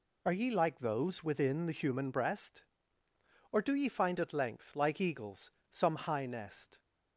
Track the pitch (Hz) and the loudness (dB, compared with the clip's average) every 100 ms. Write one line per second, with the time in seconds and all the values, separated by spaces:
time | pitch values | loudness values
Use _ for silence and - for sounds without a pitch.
0 | _ _ 185 185 247 208 165 135 120 107 | _ _ -2 0 0 2 2 2 -2 2
1 | 170 - 156 143 135 147 170 - 151 127 | 0 -2 -2 2 2 2 -2 0 0 0
2 | 135 131 123 202 - - _ _ _ _ | -2 0 -2 -4 -10 -18 _ _ _ _
3 | _ _ _ _ _ 214 - 277 277 - | _ _ _ _ _ 0 2 2 0 2
4 | 185 175 165 151 123 - - 147 151 147 | 2 2 -2 0 0 -2 -10 2 2 2
5 | 185 139 107 95 - _ _ - 175 160 | -2 -2 -10 -10 -16 _ _ 0 0 2
6 | - 147 131 120 101 - - - _ _ | -2 -2 -2 -6 -8 -14 -18 -20 _ _
7 | _ | _